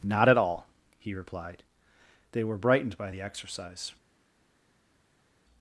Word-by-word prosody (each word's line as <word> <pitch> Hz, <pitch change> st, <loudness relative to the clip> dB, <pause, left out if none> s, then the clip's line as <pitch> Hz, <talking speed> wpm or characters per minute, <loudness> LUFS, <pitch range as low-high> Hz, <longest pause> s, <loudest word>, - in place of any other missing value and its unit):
"Not 105 Hz, +5 st, +6 dB
at 130 Hz, -, +10 dB
all," 85 Hz, -5 st, +1 dB, 0.3 s
he 105 Hz, -2 st, -8 dB
replied: 90 Hz, -2 st, -11 dB, 0.7 s
"they 115 Hz, -, -1 dB
were 110 Hz, -1 st, -3 dB
brightened 125 Hz, +1 st, +3 dB
by 100 Hz, -2 st, -7 dB
the 95 Hz, 0 st, -10 dB
exercise." 95 Hz, -3 st, -8 dB
100 Hz, 120 wpm, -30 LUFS, 95-110 Hz, 0.7 s, at